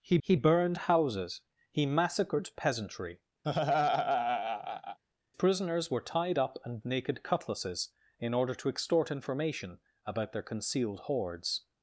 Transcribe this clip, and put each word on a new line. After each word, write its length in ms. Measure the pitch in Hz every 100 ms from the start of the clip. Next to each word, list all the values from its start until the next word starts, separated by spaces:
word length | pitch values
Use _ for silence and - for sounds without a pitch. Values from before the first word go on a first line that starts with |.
He 140 | - 175
he 120 | -
burned 440 | 175 156 170 175 170
houses; 640 | - 165 147 101 87 - _ _ _
he 160 | - 143
massacred 640 | 147 175 - 190 147 - -
peasantry. 640 | 147 117 101 - 87 87 _ _ 147 151 143 151 147 135 - 131 120 117 110 104 - 110 - 101 _ _ _
Prisoners 580 | - 180 185 185 170 160
were 120 | 123
tied 360 | - 165 175 156
up 220 | 131 -
and 180 | 120 117
naked 380 | 123 131 127 127
cutlasses 720 | - - - 104 - 87 - _ _ _
in 140 | 117
order 220 | 120 127 123
to 140 | 139
extort 420 | 131 - 170 151
information 680 | 139 139 135 160 - 95 87 _ _ -
about 260 | 104 107
their 100 | 107
concealed 600 | - 113 - 135 113 101
hoards. 640 | - 139 90 87 - - _ _